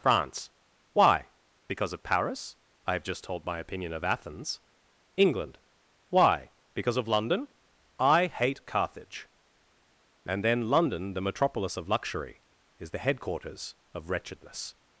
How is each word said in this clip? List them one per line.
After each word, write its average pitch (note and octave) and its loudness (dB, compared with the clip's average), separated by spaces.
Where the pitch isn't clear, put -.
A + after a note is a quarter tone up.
France? F2+ 2
Why? C3 6
Because F#2+ -2
of E2 -10
Paris? G2 -2
I F#2 0
have F2+ -2
just - -6
told F2 -8
my F2 -6
opinion F2 -8
of D#2+ -6
Athens. F#2+ -6
England? B2 2
Why? A2 4
Because A2 0
of A2+ -2
London? A#2 2
I D#3 6
hate C3+ -2
Carthage. - -4
And F#2+ -4
then, A#2 0
London, G#2+ 0
the F#2 -4
metropolis G2 -2
of F2 -8
luxury, D#2+ -4
is E2 -12
the F2+ -8
headquarters F#2 -4
of D#2+ -10
wretchedness. - -8